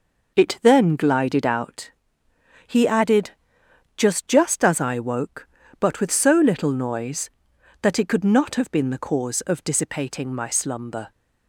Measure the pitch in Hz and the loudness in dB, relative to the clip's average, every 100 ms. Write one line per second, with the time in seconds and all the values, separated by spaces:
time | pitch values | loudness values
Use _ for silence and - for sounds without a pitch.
0 | _ _ _ - 185 - 226 277 180 151 | _ _ _ 2 2 4 4 6 4 2
1 | 151 131 131 143 127 117 117 - - _ | 2 2 0 0 -2 -4 -6 -14 -20 _
2 | _ _ _ _ _ _ _ 240 233 220 | _ _ _ _ _ _ _ 0 2 2
3 | 220 214 202 _ _ _ _ _ _ - | 2 2 0 _ _ _ _ _ _ 0
4 | 208 180 - 262 339 - 196 165 127 123 | 0 0 2 2 2 2 2 2 -2 -4
5 | 117 120 147 - - _ _ _ 196 - | -4 -4 -6 -12 -20 _ _ _ -2 -2
6 | 190 - 269 330 285 165 151 131 123 117 | -4 0 2 4 4 2 -2 -2 -4 -6
7 | 120 156 - _ _ _ _ _ 208 180 | -6 -10 -12 _ _ _ _ _ 0 0
8 | 202 208 196 226 294 - - 156 131 127 | 0 0 4 2 2 -4 -2 -2 -2 -4
9 | - 143 123 117 - 170 - 147 - - | -4 -4 -2 -6 -4 -6 -4 -4 -4 -6
10 | 135 - 131 127 117 - 139 120 120 113 | -8 -8 -8 -6 -4 -4 -4 -8 -8 -10
11 | 107 _ _ _ | -12 _ _ _